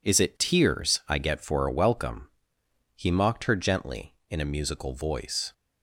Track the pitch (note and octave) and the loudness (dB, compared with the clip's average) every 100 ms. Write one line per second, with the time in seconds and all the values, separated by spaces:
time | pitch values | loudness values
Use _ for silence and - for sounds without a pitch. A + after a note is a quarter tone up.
0 | - G2 F#2 _ - F3+ B2 C2+ - - | 2 4 2 _ 0 4 4 2 -2 -4
1 | - D2 D2 D2 - D2 C#2 C2 G#2 E2 | 0 -2 0 -4 -2 0 0 2 2 2
2 | B1 A#1 - _ _ _ _ _ _ _ | -6 -8 -16 _ _ _ _ _ _ _
3 | F2 F2+ G#2 A#2 - G2+ G2 F#2 - C2 | 0 2 2 0 0 0 2 0 -2 -10
4 | - _ _ D#2+ D2 D2 C#2+ D2 C#2 C2 | -10 _ _ -4 -2 -2 -4 -4 -6 -4
5 | D#2 C#2 - - - _ _ _ | -4 -4 -4 -6 -6 _ _ _